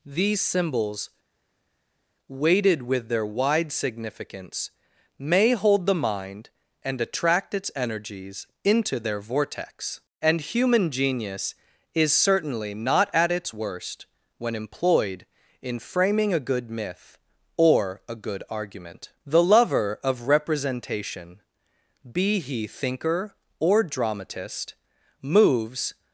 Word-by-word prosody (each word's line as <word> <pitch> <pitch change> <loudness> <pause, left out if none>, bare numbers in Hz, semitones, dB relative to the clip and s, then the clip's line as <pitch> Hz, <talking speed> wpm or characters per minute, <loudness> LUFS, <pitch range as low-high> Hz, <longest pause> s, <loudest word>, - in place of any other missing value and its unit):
These 190 +8 0
symbols, 120 - -1 1.2
weighted 165 +3 +3
with 125 -2 -2
their 115 -2 0
wide 140 +8 0
significance, 110 -7 -5 0.5
may 185 - +4
hold 205 -5 +3
the 195 - +4
mind 105 - -4 0.3
and 135 -2 -4
attract 170 - +1
its 200 0 -3
energies 105 -6 -6 0.2
into 210 - +2
their 110 -2 -3
vortex; 135 +8 -4 0.2
and 160 +1 +4
human 235 +1 +2
genius 125 -7 -2 0.4
is 155 -2 +4
certainly 145 - +3
not 130 - +2
at 170 +1 +4
its 175 -8 -2
worst 105 -4 -7 0.3
when 115 -1 -4
employed 110 - 0 0.4
in 125 -1 -5
framing 200 - +1
a 165 - +2
good 125 -3 -3
myth 105 -6 -8 0.4
or 105 -13 +4
a 115 - -7
good 105 -3 -7
argument. 100 -5 -9
The 165 +4 +5
lover 180 - +4
of 130 -2 -1
representation, 130 - -1 0.7
be 195 - +1
he 125 -9 -4
thinker 160 - -3 0.2
or 200 +7 +5
dramatist, 110 - -5 0.5
moves 130 - +3
135 Hz, 110 wpm, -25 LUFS, 110-175 Hz, 1.2 s, The